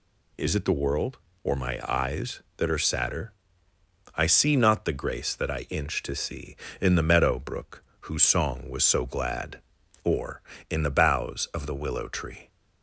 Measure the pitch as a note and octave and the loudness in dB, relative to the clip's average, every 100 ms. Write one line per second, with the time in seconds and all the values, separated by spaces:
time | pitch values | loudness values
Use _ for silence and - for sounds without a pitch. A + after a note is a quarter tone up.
0 | _ _ _ - D2+ G2 G2 D2 C#2 D2 | _ _ _ -4 0 2 2 2 2 0
1 | A2+ - _ _ - C#2 B1 A#1 - B1+ | -2 -6 _ _ -2 -2 -2 -4 -2 -2
2 | C2 D#2 A#2 - _ - D#2+ D#2 - B1+ | 0 -4 -6 -8 _ -4 0 0 0 -2
3 | A#1+ D#2+ A2 _ _ _ _ _ _ _ | -4 -4 -8 _ _ _ _ _ _ _
4 | - - E2 - D3+ C#3+ A2 G#2+ - C2+ | -10 0 2 4 4 6 4 4 0 -2
5 | C#2 B1 - - C#2 C2+ A#1+ E2 C#2+ - | -4 -4 -6 -4 -4 -4 -4 -6 -4 -6
6 | - C#2 - - - - - - F#2+ F2 | -6 -6 -6 -8 -14 -16 -16 0 4 4
7 | D#2 E2+ D2 B1 - - - - _ _ | 6 6 6 2 -4 -8 -10 -20 _ _
8 | - D#2 - F2+ D2+ B1 B1+ C2 - - | -8 2 4 4 2 -2 -6 2 4 4
9 | B1 C#2 B1 A#1 G1+ - _ _ _ _ | 2 -2 -2 -4 -8 -12 _ _ _ _
10 | F2+ C#2+ A#1+ - - - - D#2+ D2+ C#2+ | 0 0 -2 -12 -18 -20 -6 -2 0 4
11 | D#2+ C2 A#1+ - - D2 C#2+ C#2 C#2+ B1 | 4 2 -2 -8 -8 -6 -6 -4 -4 -4
12 | A1 - A1 - - _ _ _ | -6 -10 -10 -14 -20 _ _ _